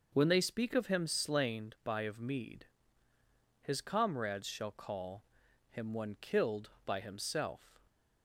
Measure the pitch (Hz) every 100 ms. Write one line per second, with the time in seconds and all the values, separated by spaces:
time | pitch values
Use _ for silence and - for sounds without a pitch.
0 | _ 139 151 185 180 - 240 262 208 185
1 | 160 - - 147 127 110 110 - - 107
2 | 107 104 120 135 110 - - _ _ _
3 | _ _ _ _ _ _ - 139 - 202
4 | 226 135 107 101 - - 107 - - 98
5 | 92 98 _ _ _ _ _ - 110 110
6 | 107 101 - 208 135 107 104 - - 98
7 | 104 98 - 156 127 - - - _ _
8 | _ _